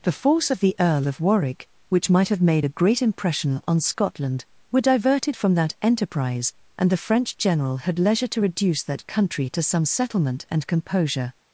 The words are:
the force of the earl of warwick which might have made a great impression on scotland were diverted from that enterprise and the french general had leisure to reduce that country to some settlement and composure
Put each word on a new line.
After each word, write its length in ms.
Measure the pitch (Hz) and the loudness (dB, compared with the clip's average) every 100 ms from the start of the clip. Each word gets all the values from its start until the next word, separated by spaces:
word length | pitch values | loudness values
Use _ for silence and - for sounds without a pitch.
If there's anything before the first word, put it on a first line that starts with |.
the 80 | - | -2
force 380 | - 269 330 - | 0 0 2 0
of 120 | 247 | 0
the 140 | 196 - | 0 2
earl 280 | 175 151 139 | 0 2 -2
of 140 | 139 | -2
warwick 500 | 165 214 139 - - _ _ | 0 0 0 -6 -16 _ _
which 200 | 180 - | -2 4
might 200 | 180 190 | 2 4
have 120 | 196 | 2
made 240 | 170 160 | 4 4
a 60 | 143 | 0
great 320 | - 180 240 | 2 2 2
impression 640 | 240 - 180 151 143 135 - | 0 0 -4 -2 -2 -2 0
on 140 | 165 | 0
scotland 640 | - - 202 - 139 131 - - _ | -2 -2 -4 -2 -4 -4 -8 -20 _
were 120 | 254 | 0
diverted 520 | 262 262 233 277 - | 2 2 2 0 -2
from 200 | - 196 | 0 2
that 200 | 175 160 - | 2 0 0
enterprise 720 | 226 233 208 151 127 123 120 - - - | 0 0 0 -2 -2 -2 -6 -10 -20 -2
and 140 | 185 | 0
the 80 | 175 | 0
french 400 | - 226 247 - | 0 0 0 -2
general 400 | 196 160 135 131 | 0 2 0 -2
had 200 | 185 170 | -4 0
leisure 280 | 185 220 254 | 2 2 -2
to 160 | 233 | 0
reduce 420 | 202 - 196 151 | -2 0 0 0
that 240 | - 139 - | -4 -8 -4
country 420 | - 196 - 131 | -2 0 0 -2
to 120 | - | -2
some 220 | 156 170 | 0 0
settlement 600 | 156 - 254 202 143 127 - | 0 -2 -2 0 0 -2 -4
and 160 | 160 - | -4 0
composure 680 | 165 - 190 151 135 123 - _ | -2 0 -2 0 -2 -6 -10 _